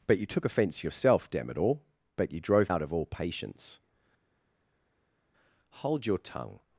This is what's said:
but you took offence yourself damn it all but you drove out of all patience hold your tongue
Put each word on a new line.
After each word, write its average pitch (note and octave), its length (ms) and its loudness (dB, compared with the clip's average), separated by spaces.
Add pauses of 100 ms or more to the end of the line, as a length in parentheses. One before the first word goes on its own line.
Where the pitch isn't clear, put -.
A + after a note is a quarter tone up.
but G2+ 120 6
you G#2 60 -2
took - 200 -2
offence - 380 0
yourself G2+ 460 2
damn B1 220 -4
it A#1+ 80 -4
all C3 240 0 (320)
but - 160 -2
you E2 80 -8
drove G2+ 320 4
out E2+ 160 0
of D2+ 100 -6
all E2 140 -2
patience - 720 -8 (1900)
hold C#3+ 360 -4
your G2 120 2
tongue A1 420 -10 (180)